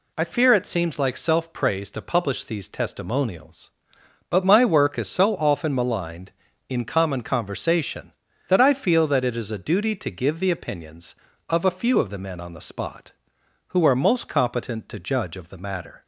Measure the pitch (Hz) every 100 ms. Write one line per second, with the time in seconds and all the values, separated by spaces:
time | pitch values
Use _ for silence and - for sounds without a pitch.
0 | _ - 165 - 254 214 - 175 170 -
1 | 131 - - 165 - - 127 98 101 -
2 | - 175 175 123 - 107 - - 117 -
3 | 92 127 123 85 82 - - _ _ _
4 | _ _ _ 180 185 214 247 156 143 -
5 | 107 - 208 208 151 143 156 131 123 107
6 | 82 85 90 _ _ _ _ 127 117 160
7 | 160 135 110 127 98 98 - 170 - -
8 | - _ _ _ _ 196 269 277 185 165
9 | 151 139 127 117 104 104 92 185 214 214
10 | - 87 131 165 185 175 - 95 80 82
11 | - - _ _ - 165 180 180 233 240
12 | 104 98 95 87 87 82 - - 98 -
13 | - _ _ _ _ _ _ 185 160 127
14 | 165 247 - 147 123 123 - 113 - 104
15 | 90 135 92 92 85 87 98 92 - -